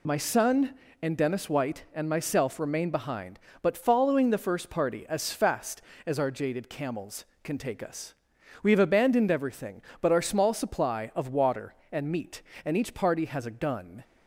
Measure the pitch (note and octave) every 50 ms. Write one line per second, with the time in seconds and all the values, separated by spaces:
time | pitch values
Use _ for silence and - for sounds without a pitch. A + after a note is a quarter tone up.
0 | _ D#3 C#3+ D3+ - - - A#3 A3 B3 C4 C4+ C#4 B3+ - - - - - _
1 | - D#3+ E3 - D3+ D3+ F#3 G3 - - D3+ C#3+ C3 C#3+ D#3+ - - - - D#3+
2 | D3+ D#3 D#3 E3 D#3 - - F#3 C#3 C3 - - D#3 D3 D3 D#3 F3 F3 D#3 D3
3 | A2+ C#3+ B2+ G#2 F#2 F2+ G2 - _ - - - - F3 - - - - A#3 A#3+
4 | C4 C#4 C#4 C4+ C4 A#3+ A3+ G#3+ - F#3+ F3 E3+ - - - E3+ D3 B2+ A2+ G#2+
5 | - - D#3+ - - - - - G#3+ F#3 C3+ G#2+ - - - - - - - -
6 | - F3 D3 C#3 C#3+ C3+ C3 B2+ C#3+ C3 A#2+ B2 A2+ _ - - D3 B2+ A#2+ G#2+
7 | G2 G#2 - - - _ _ _ _ - D3 C3 - C3 G#2 - - - - -
8 | - - _ _ _ _ _ _ _ - - - - G3+ G#3+ F#3+ G3 D#3 G3 G3+
9 | A#3+ C4+ A#3+ B3 A3 F3+ E3+ C#3+ C#3 C3 - - C3+ G#2 F#2+ - - - - -
10 | - E3+ E3 - - - - G3+ G3 A3 A3+ - - - - - D#3 B2+ A2+ A2
11 | A2 A2+ - F3+ C#3+ C3 C3 C#3+ C3+ B2+ A#2+ A2 G#2 - - _ _ _ - D#3
12 | C#3+ D3 E3+ E3 - - - - _ - - - - D#3 D#3 G3 A#3 - - -
13 | G3 F3+ E3+ E3 D#3+ - C3 C#3 A#2 A#2+ A2 A#2 D#3+ D3+ B2+ G#2 F2+ F2 F2 A#2+
14 | - _ _ _ _